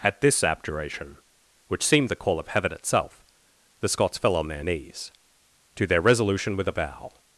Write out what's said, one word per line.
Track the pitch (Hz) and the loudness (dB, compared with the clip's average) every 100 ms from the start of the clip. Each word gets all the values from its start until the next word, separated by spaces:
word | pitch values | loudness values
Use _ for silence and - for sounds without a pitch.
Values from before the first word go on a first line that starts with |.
At | 101 - | 0 4
this | 143 - | 2 4
abjuration, | 85 80 - 78 76 - 71 71 _ _ _ _ _ | 0 0 -6 -8 -8 -10 -14 -18 _ _ _ _ _
which | 92 | -2
seemed | - 151 123 | 2 2 2
the | |
call | 95 - 82 | -2 -2 -2
of | - | -2
Heaven | 107 92 | -2 -2
itself, | 80 - 113 - - _ _ _ _ _ _ | -6 -2 -2 -2 -14 _ _ _ _ _ _
the | 101 | -4
Scots | - 98 - | 0 -2 0
fell | 113 | 0
on | 87 78 | 0 -2
their | 76 | -6
knees, | 82 82 67 - - _ _ _ _ _ _ | -4 -4 -6 -14 -16 _ _ _ _ _ _
to | - 98 | -6 2
their | 87 | 4
resolution | 98 117 104 98 - | 6 4 4 0 -2
with | 98 95 | -2 -2
a | |
vow. | 90 76 - - _ _ | -2 -6 -8 -16 _ _